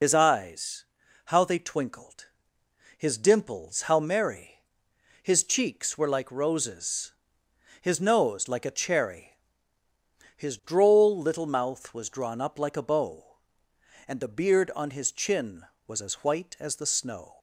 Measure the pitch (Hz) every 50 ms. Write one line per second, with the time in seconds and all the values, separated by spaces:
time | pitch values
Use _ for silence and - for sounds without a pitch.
0 | 143 135 143 156 160 156 139 107 95 87 82 - - - - - _ _ _ _
1 | _ _ _ _ _ - 165 175 185 175 180 170 170 - - 156 135 117 - -
2 | - - - - - _ _ _ _ _ _ _ _ _ _ _ _ - _ _
3 | - 151 123 110 110 190 214 220 208 - 110 92 80 - - - - - 160 160
4 | 151 160 185 220 214 160 104 - - - - _ _ _ _ _ _ _ _ _
5 | _ _ _ _ _ - 185 175 - - - - 254 165 - _ - - - -
6 | 156 143 139 135 127 - 123 131 143 160 165 160 113 117 95 85 - - - -
7 | - - _ _ _ _ _ _ _ _ _ _ _ _ - _ _ 180 175 147
8 | 185 208 233 220 160 117 101 95 - - 127 120 - 139 - - - - 180 156
9 | 123 98 90 80 - _ _ _ _ _ _ _ _ _ _ _ _ _ _ _
10 | _ _ _ _ - - _ _ 151 147 123 104 _ - 160 185 202 208 208 214
11 | 214 208 208 180 147 156 160 165 160 147 139 127 123 127 131 - - - - 117
12 | 110 - - 131 127 113 117 117 135 147 _ - 147 143 - 156 123 - 151 156
13 | 135 90 78 - _ _ _ _ _ _ _ _ _ _ _ _ _ _ - -
14 | - - 135 123 131 110 104 107 175 196 190 190 185 - - 151 151 147 123 143
15 | 131 - - - - - 202 175 123 107 92 85 - - _ _ _ - 110 107
16 | 101 98 - - - 143 151 165 185 _ - _ 151 151 - - 151 - - -
17 | - 127 110 90 80 - - _